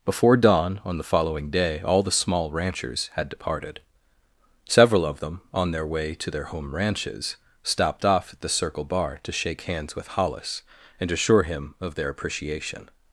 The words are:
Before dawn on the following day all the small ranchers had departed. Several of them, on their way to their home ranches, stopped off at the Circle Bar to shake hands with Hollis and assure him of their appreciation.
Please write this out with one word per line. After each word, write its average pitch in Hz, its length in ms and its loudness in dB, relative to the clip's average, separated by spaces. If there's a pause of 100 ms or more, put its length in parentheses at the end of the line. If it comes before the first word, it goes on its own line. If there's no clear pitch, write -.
Before 120 320 6
dawn 95 480 4
on 90 140 -4
the 78 60 -4
following 78 460 0
day 80 340 0
all 90 180 4
the 98 100 -2
small 85 400 0
ranchers 82 640 -4
had 76 160 -4
departed. - 520 -8 (840)
Several 110 380 8
of 73 160 -4
them, 82 220 -8 (120)
on 90 180 0
their 80 140 -2
way 78 300 -4
to - 160 -8
their 76 140 -6
home 73 300 -8
ranches, 92 640 -4 (260)
stopped - 420 -2
off 95 280 2
at - 80 -20
the 82 80 -6
Circle 78 360 -2
Bar 82 380 -2
to - 100 -8
shake - 300 -6
hands 78 320 -6
with - 140 -10
Hollis - 540 -4 (380)
and 90 100 -2
assure 98 320 4
him 73 380 -6
of 87 140 -8
their 73 140 -4
appreciation. - 800 -8 (240)